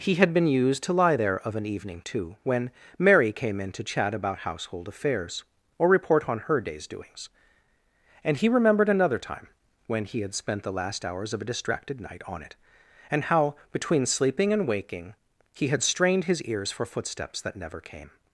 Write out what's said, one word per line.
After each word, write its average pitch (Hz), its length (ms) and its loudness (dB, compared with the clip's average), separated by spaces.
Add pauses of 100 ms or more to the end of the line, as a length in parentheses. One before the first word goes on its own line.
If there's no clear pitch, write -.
He 190 140 2
had 175 180 4
been 170 140 4
used 131 380 4
to 185 80 0
lie 175 220 6
there 101 260 2
of 110 180 -6
an 104 80 -4
evening, 101 400 -6
too, 90 380 -6
when 123 280 0 (260)
Mary 175 360 6
came 101 260 -2
in 95 140 -6
to 110 100 -8
chat 104 300 -2
about 98 260 -4
household 87 480 -8
affairs, 101 560 -4 (340)
or 170 120 4
report 165 400 4
on 113 100 -2
her 135 220 0
day's 78 260 -8
doings. - 400 -14 (960)
And 151 140 2
he 220 100 2
remembered 220 400 6
another 185 300 2
time, - 300 -10 (400)
when 110 180 -2
he 113 160 -4
had 98 120 -6
spent 104 300 -4
the 101 80 -4
last 95 320 -4
hours 101 300 -6
of 104 80 -4
a 107 80 -6
distracted 123 500 -4
night 90 260 -14
on 85 160 -8
it... - 140 -18 (560)
and 147 140 -2
how, 151 300 2 (180)
between 135 320 2
sleeping 160 480 2
and 208 120 0
waking, 95 500 -4 (380)
he 147 140 0
had 131 160 0
strained 180 400 2
his 175 200 0
ears 104 280 -4
for 117 140 -4
footsteps - 560 -8
that - 160 -6
never 80 240 -10
came. 73 300 -18 (220)